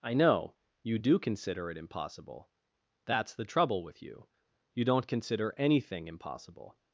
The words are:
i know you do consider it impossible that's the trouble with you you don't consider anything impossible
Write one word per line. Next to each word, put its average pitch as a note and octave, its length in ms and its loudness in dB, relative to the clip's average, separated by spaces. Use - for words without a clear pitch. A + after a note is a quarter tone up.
i A#2+ 100 -4
know C3 420 4
you A2+ 140 0
do B2 220 4
consider F2+ 520 -4
it E2 80 -10
impossible D#2+ 720 -10
that's A#2 280 0
the A#2 100 -6
trouble A2 400 2
with D#2 180 -14
you - 260 -16
you A#2+ 100 0
don't B2+ 220 4
consider A2 520 -2
anything C3 500 2
impossible C#2+ 680 -12